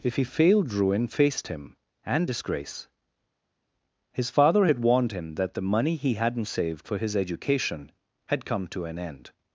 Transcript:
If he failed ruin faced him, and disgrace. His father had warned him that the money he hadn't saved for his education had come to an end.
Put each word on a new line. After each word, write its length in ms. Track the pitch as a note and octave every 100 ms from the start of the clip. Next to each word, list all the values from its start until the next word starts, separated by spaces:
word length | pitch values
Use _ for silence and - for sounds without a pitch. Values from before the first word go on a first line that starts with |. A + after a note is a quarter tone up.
If 120 | B2
he 80 | B2+
failed 500 | C3 - E3 G#3+ D3
ruin 340 | G2+ F#2+ G2+ A#2+
faced 400 | - D3 - -
him, 300 | D#2 C#2+ - _ _
and 220 | - C3+
disgrace. 640 | E3+ A#2+ - D2+ - - - _ _ _ _ _ _ _ _ _ _ _ _
His 180 | - B2
father 360 | - D3 G3+
had 180 | F#3 B2
warned 300 | A#2 B2 B2
him 240 | G2 D#2+
that 200 | D#2+ F#2
the 80 | -
money 340 | F#2+ G#2+ C#3+ D#3+
he 180 | C3+
hadn't 320 | G#2 A#2 A#2+ G#2
saved 400 | - E2 D#2+ -
for 120 | G2+
his 160 | G#2+
education 800 | G#2 F2+ E2+ - C#3 - D2+ C#2+ _ _ _ -
had 180 | C#3+
come 220 | - G#2+ F#2
to 160 | F#2
an 140 | E2 E2+
end. 320 | F2 C#2 B1+ _ _